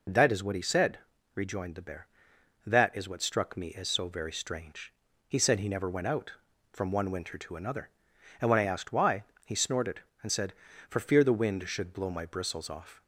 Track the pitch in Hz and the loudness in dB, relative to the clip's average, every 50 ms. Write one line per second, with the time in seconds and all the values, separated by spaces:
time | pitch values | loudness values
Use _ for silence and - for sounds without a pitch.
0 | _ - 92 113 139 135 110 92 98 104 98 92 87 - - - - - - - | _ 2 6 6 6 6 4 0 -2 -4 -4 -2 -2 0 4 4 4 2 0 -6
1 | - _ _ _ _ _ _ 95 98 92 107 98 90 90 80 90 90 - 73 78 | -20 _ _ _ _ _ _ -6 -4 -4 -4 -6 -6 -6 -10 -12 -12 -12 -14 -14
2 | - _ _ _ _ _ _ _ _ _ _ _ _ 107 110 120 117 101 - 104 | -14 _ _ _ _ _ _ _ _ _ _ _ _ 4 6 6 6 6 0 -6
3 | 90 95 92 85 - - - 113 92 - - 98 90 80 - 98 92 - - - | -6 -6 -8 -6 -6 -2 0 0 -2 -2 -4 -8 -8 -8 -10 -8 -6 -4 -4 -2
4 | 92 87 90 87 80 80 - - - - 90 82 82 76 - - - - _ _ | -4 -4 -6 -6 -6 -6 -6 -8 -8 -6 -8 -8 -10 -14 -16 -16 -18 -18 _ _
5 | _ _ _ _ _ _ - 131 - - 123 95 101 104 98 95 95 92 90 92 | _ _ _ _ _ _ -2 0 4 4 2 2 2 -2 -2 -2 -2 -4 -4 -2
6 | 90 113 151 135 - - - - _ _ _ _ _ _ - - 101 95 95 101 | -2 -2 -2 -4 -6 -10 -18 -20 _ _ _ _ _ _ -6 -4 -4 0 0 0
7 | 98 95 95 90 82 - - 90 - - 87 82 90 117 135 104 - - _ _ | 0 0 -4 -6 -6 -8 -12 -12 -12 -12 -10 -8 -6 -6 -6 -6 -10 -12 _ _
8 | _ _ _ _ - - - - 123 117 113 110 104 95 92 87 - - - 131 | _ _ _ _ -20 -20 -8 -2 4 4 4 4 4 2 0 -4 -4 -2 0 2
9 | 185 185 110 92 104 _ _ _ _ _ 107 - - - 131 127 120 101 - - | 2 2 2 0 -6 _ _ _ _ _ -2 -2 0 0 0 0 0 -2 -4 -8
10 | - _ _ _ - 107 - - 101 90 - - - - - - - _ - 120 | -14 _ _ _ -6 -4 -2 -2 -2 -4 -6 -14 -20 -20 -20 -20 -18 _ -4 -4
11 | - - 143 147 143 135 120 104 113 107 98 92 92 92 - - 95 87 90 95 | 2 6 8 8 8 8 6 4 2 0 0 -2 -4 -6 -6 -6 -6 -6 -4 -4
12 | 95 92 87 85 82 82 - 90 90 - - 82 78 - 78 78 - - - - | -4 -4 -4 -6 -8 -6 -6 -4 -4 -4 -6 -6 -8 -8 -10 -10 -12 -16 -20 -20
13 | _ | _